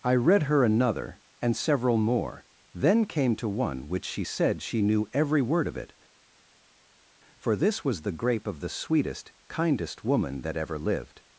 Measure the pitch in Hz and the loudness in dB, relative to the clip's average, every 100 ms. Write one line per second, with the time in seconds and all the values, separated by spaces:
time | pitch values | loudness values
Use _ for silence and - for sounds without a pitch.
0 | 123 127 123 202 143 147 117 110 123 73 | 4 4 6 4 4 4 4 4 4 0
1 | 58 - _ _ 123 117 - 139 123 113 | -6 -12 _ _ -2 -2 0 2 2 2
2 | 107 120 69 - - _ _ 90 139 220 | 2 0 -2 -8 -18 _ _ 0 2 2
3 | 220 156 127 110 110 101 107 65 73 92 | 0 0 0 0 -2 -2 -2 -4 -4 -4
4 | - - 90 - 156 95 - 113 101 107 | -4 -6 -6 -2 0 0 -4 0 2 2
5 | 104 139 147 147 120 170 98 64 57 _ | 0 -2 0 0 0 -2 -2 -6 -12 _
6 | _ _ _ _ _ _ _ _ _ _ | _ _ _ _ _ _ _ _ _ _
7 | _ _ _ _ 120 104 180 208 143 92 | _ _ _ _ -2 2 0 0 -4 -2
8 | 80 82 120 113 107 76 85 - - 160 | -4 -2 -2 -2 -4 -6 -8 -8 -2 0
9 | 80 67 - _ _ - 165 123 82 - | 0 -6 -14 _ _ -2 0 0 -2 -6
10 | 110 135 76 67 82 80 80 78 87 82 | 0 0 0 -4 -4 -4 -4 -4 -2 -2
11 | 60 - _ | -6 -20 _